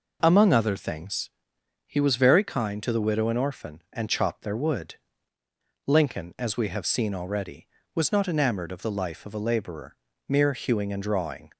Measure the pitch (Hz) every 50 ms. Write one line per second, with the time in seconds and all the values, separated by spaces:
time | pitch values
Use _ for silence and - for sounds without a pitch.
0 | _ _ _ _ - 165 175 196 214 196 143 117 107 110 98 92 - - 80 78
1 | 82 95 - - - - _ _ _ _ _ _ _ _ _ _ _ _ - 147
2 | 143 143 131 127 131 127 147 190 208 - - 135 113 104 101 107 - 123 113 117
3 | 104 107 107 110 110 113 113 120 131 143 - - - 82 76 76 _ _ - 117
4 | 110 104 - - 101 87 - _ - 104 101 117 139 160 139 92 82 - - _
5 | _ _ _ _ _ _ _ _ _ _ _ _ _ _ _ _ _ - 143 160
6 | 151 131 - 98 82 87 - - 123 113 - - 110 95 85 104 92 - - -
7 | 113 107 98 90 90 90 101 104 98 - 71 76 _ _ _ _ _ _ _ 165
8 | 160 - - 202 196 190 160 151 143 127 110 95 87 80 92 87 - 110 101 101
9 | 92 87 80 - - 104 98 107 104 117 120 113 98 - 82 76 69 69 _ _
10 | _ _ _ _ _ - 139 143 147 143 135 - - - 120 104 101 101 101 101
11 | 95 104 104 95 87 78 71 71 78 78 _